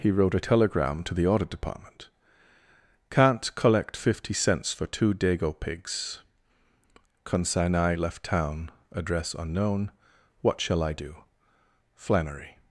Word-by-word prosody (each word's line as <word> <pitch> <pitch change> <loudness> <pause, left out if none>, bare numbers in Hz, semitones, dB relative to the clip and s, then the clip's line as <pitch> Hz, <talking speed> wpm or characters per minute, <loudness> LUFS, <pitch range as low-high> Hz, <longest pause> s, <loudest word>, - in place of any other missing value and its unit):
He 105 - +3
wrote 95 -2 +4
a 95 - +3
telegram 90 - +2
to 90 - -5
the 90 0 +2
Audit 95 -2 +2
Department. - - -11 1.0
"Can't 135 -4 +5
collect 110 -4 +3
fifty - - -1
cents - - +2
for - - -6
two 110 -2 +1
dago 90 -5 0
pigs - - -6 1.0
consignee 85 -1 +1
left 85 +1 -5
town 80 -1 -2 0.2
address 85 -1 -3
unknown 100 +5 -2 0.5
what - - +2
shall 85 - 0
I 80 -1 -1
do? 75 +1 -13 0.7
Flannery." 70 -3 -2
85 Hz, 125 wpm, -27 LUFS, 80-100 Hz, 1.0 s, Can't